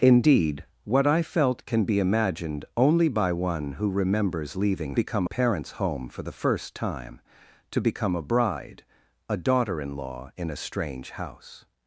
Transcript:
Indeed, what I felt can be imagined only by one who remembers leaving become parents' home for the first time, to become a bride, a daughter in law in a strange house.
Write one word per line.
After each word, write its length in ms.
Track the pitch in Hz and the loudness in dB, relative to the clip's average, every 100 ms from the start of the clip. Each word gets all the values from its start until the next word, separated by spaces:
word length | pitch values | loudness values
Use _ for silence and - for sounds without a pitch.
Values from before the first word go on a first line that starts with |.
Indeed, 600 | 127 123 151 127 80 73 - _ | 8 8 8 6 4 -2 -10 _
what 220 | 107 131 | -2 2
I 160 | 139 165 | 2 2
felt 420 | 165 175 135 123 - | 0 0 0 0 -2
can 180 | 113 | 0
be 140 | 98 101 | 2 2
imagined 640 | 92 110 104 82 80 76 - | 2 2 0 -2 -4 -6 -6
only 320 | - 139 170 165 | 0 2 4 2
by 240 | 110 92 | 2 0
one 400 | 87 90 82 71 | 0 0 -2 -4
who 180 | 69 104 | -2 0
remembers 640 | 95 92 104 101 80 76 | 2 2 2 2 0 -4
leaving 400 | 95 101 82 73 | 0 0 0 0
become 340 | 69 107 110 | -2 0 -2
parents' 580 | 90 - 123 90 69 - | -2 0 0 0 -4 -4
home 260 | 95 69 64 | -2 -2 -6
for 140 | - | -8
the 160 | 80 - | -10 -4
first 380 | 143 98 - | -2 -2 -4
time, 440 | - 107 71 60 58 _ - - _ _ | -6 -6 -6 -10 -16 _ -20 -20 _ _
to 100 | 127 | 0
become 340 | 110 - 104 | 0 0 -2
a 60 | 87 | -2
bride, 600 | 73 120 113 76 57 - _ _ _ _ - | 0 0 0 -4 -10 -18 _ _ _ _ -6
a 100 | 101 | -2
daughter 440 | 104 127 107 82 | 2 2 0 -2
in 140 | 71 | -4
law 340 | 69 67 64 69 - | -6 -8 -8 -12 -6
in 140 | 85 | -6
a 120 | 73 | -6
strange 460 | - 101 78 65 65 | -6 -4 -4 -6 -12
house. 560 | - 82 58 - - _ _ | -10 -10 -10 -20 -20 _ _